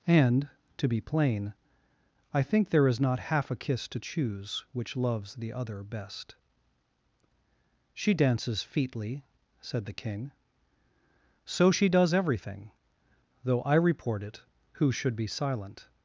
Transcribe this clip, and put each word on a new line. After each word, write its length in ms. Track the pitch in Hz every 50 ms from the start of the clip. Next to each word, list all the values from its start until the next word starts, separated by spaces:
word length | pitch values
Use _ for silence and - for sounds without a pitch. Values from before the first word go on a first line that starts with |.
| _
And, 420 | - 170 165 135 120 120 135 143 - _ _ _ _ _
to 100 | - -
be 120 | 131 117 110
plain, 540 | - - 151 160 151 135 110 101 101 104 - _ _ _ _ _ _ _ _ _ _ _ _ _ _ _ -
I 100 | 143 139
think 260 | - 214 214 196 -
there 180 | - 156 139
is 120 | 131 120 110
not 200 | 139 131 127 123
half 320 | - - 160 147 139 -
a 40 | 127
kiss 320 | - - - 131 117 - -
to 100 | - 120
choose 680 | - - - 170 143 113 101 98 98 104 - - - _
which 240 | - 123 113 - -
loves 400 | 131 123 123 117 110 101 101 -
the 180 | - 113 110 110
other 300 | 123 123 110 104 101 101
best." 520 | 104 113 107 98 95 - - - - - _ _ _ _ _ _ _ _ _ _ _ _ _ _ _ _ _ _ _ _ _ _ _ _ _ _ _ _ _ _ _ _
"She 200 | - - 208 202
dances 500 | 147 147 131 123 110 - 127 113 - -
featly," 600 | - - 156 135 131 - 117 104 107 127 143 - _ _ _ _ _ _ _
said 260 | - - - 120 101
the 80 | 107 98
King. 380 | - - 113 104 101 123 143 _ _ _ _ _ _ _ _ _ _ _ _ _ _ _ _ _ _ _ _ _ _ _
"So 260 | - - - 175 190
she 200 | 185 - 202 190
does 240 | 170 180 180 165 165
everything, 580 | 190 190 165 120 101 - 104 95 98 101 107 _ _ _ _ _ _ _ _ _ _ _ _ _ _ -
though 180 | 127 127 120
I 120 | - 139 147
report 480 | 165 170 175 165 - - 123 110 101
it 200 | 101 104 - - _ _ _ _ _ _
who 200 | _ - 156 139
should 240 | 120 - - 131 113
be 100 | 107 113
silent. 600 | 101 - - 147 139 135 110 98 98 101 - - _ _ _